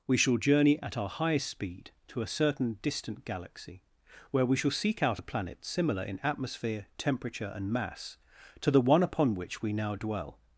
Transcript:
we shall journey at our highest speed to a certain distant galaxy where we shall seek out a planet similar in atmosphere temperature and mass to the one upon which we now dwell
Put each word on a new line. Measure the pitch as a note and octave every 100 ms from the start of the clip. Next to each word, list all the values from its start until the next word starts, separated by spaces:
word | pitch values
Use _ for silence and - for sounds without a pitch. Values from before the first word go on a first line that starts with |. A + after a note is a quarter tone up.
| -
we | B2+
shall | - A#2+
journey | C3+ D3 D3 D3
at | - B2+
our | G2+
highest | - D#3+ D#3 -
speed | - F#2+ F2+ - _ -
to | B2
a | G#2+
certain | - D3+ C#3+ B2 G#2+
distant | C#3+ - - G#2+
galaxy | - F#2 F2 - - F#2 _ _ _ - -
where | C3+
we | B2+ C3
shall | C#3+
seek | - G#3+ G#3+
out | C3 G#2
a |
planet | - A2+ F#2 -
similar | - - E3 F#2+
in | G2 G2
atmosphere | C#3+ D3 B2+ - A#2 G#2+ G2+ -
temperature | D3 C3 A#2+ - G2+
and | G2+ G2
mass | A#2+ G2+ - - - _ - - -
to | -
the | C3+
one | B2 D#3+
upon | F3+ - C#3
which | F#2+ F2+ -
we | A2
now | G#2+ G#2+
dwell | G2+ G#2+ G#2 D2 - _